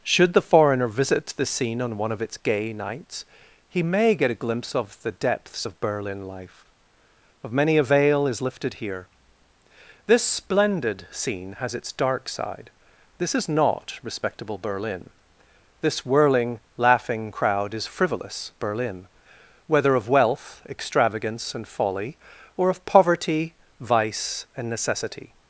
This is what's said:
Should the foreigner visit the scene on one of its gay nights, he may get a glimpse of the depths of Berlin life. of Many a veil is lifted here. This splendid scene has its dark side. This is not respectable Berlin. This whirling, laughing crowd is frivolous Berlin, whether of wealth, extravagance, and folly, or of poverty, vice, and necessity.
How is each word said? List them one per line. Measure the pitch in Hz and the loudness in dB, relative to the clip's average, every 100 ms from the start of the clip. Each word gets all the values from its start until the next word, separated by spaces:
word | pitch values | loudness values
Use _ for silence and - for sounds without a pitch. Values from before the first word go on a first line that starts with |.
Should | - - 180 | -2 4 6
the | 185 | 4
foreigner | - 165 151 131 123 | 6 6 6 4 0
visit | 107 135 147 - - | 0 2 0 -2 -6
the | |
scene | 135 - 117 117 | -4 -2 -2 -2
on | 123 107 | -4 -4
one | 110 | -4
of | 107 | -4
its | 110 - | -6 -4
gay | 131 104 113 | -2 0 -2
nights, | 107 101 123 - - - - - _ _ | -6 -8 -10 -12 -16 -16 -20 -20 _ _
he | 180 | -2
may | 165 190 226 | 0 2 4
get | 190 131 | 4 0
a | 113 | 0
glimpse | 117 117 - | -2 -4 -2
of | 131 101 - | -4 -6 -6
the | 117 | -8
depths | 98 131 113 - - 110 | -2 -2 -2 -6 -10 -10
of | 92 | -4
Berlin | 110 104 101 98 98 | -4 -4 -6 -8 -10
life. | 95 92 - _ _ _ _ _ _ _ _ | -12 -14 -20 _ _ _ _ _ _ _ _
of | 120 | -4
Many | 127 156 156 | 0 4 4
a | |
veil | 120 143 143 147 143 | 4 4 6 4 0
is | 113 | -2
lifted | 131 - 135 | -6 -4 -8
here. | - 104 92 92 _ _ _ _ _ _ - - - - | -6 -8 -8 -12 _ _ _ _ _ _ -20 -20 -16 2
This | 233 | 2
splendid | - - _ 196 208 190 117 95 92 | 2 -6 _ 2 2 0 -2 -4 -10
scene | - - 95 92 101 | -8 -6 -6 -10 -8
has | 123 | -8
its | 123 - | -8 -10
dark | - 131 127 - | -2 -2 -2 -6
side. | - 110 95 - _ _ _ _ _ | -8 -8 -8 -16 _ _ _ _ _
This | 175 269 | -2 -2
is | - | 0
not | 151 139 - - - | 2 2 0 -8 -12
respectable | 117 - 107 - 104 101 | -12 -6 -6 -6 -10 -6
Berlin. | 104 98 107 92 - _ _ _ _ _ _ _ | -6 -4 -6 -8 -12 _ _ _ _ _ _ _
This | 156 - 127 | -2 -2 0
whirling, | 139 147 127 120 117 _ - | 4 6 4 0 -6 _ 2
laughing | 120 123 - 113 110 | 4 4 2 -4 -6
crowd | - 113 101 101 | -2 0 2 -2
is | 110 | -6
frivolous | - - 180 107 95 - - _ | -10 -2 -2 -2 -6 -12 -14 _
Berlin, | 107 110 123 92 92 _ _ - - _ - | -6 -4 -6 -8 -16 _ _ -20 -20 _ 0
whether | 151 135 131 | 2 4 2
of | 104 | 4
wealth, | 139 117 135 - - - | 4 4 0 -10 -20 -14
extravagance, | - - 143 117 110 113 113 - | -12 -2 2 2 0 -6 -6 -8
and | 123 107 | -10 -10
folly, | - 104 95 110 - - - - - | -2 -2 -2 -8 -12 -20 -20 -16 -2
or | 185 | 0
of | 180 - | 0 4
poverty, | 196 175 170 - 156 160 _ _ _ | 6 6 0 -2 -4 -4 _ _ _
vice, | 110 117 110 - - - - - | 0 2 2 -4 -8 -10 -12 -10
and | 117 | -6
necessity. | 113 - 113 110 - - _ | -4 -4 -4 -6 -10 -18 _